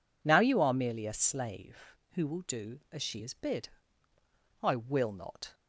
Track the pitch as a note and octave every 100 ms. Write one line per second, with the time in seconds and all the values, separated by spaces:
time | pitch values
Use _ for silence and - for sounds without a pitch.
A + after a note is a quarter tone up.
0 | _ _ D3+ D#3+ B3 B3 C#3+ C3 B2 A2+
1 | G#2+ - - C3+ A#2+ F#2+ - - - _
2 | _ - D3 E3+ F3+ A#2+ G#2 C3+ _ D3
3 | - G#2+ A2+ - D4 F#3+ - _ _ _
4 | _ _ _ _ _ _ G#3 B2+ A#2+ C#3
5 | A#2 G2 F2+ - - _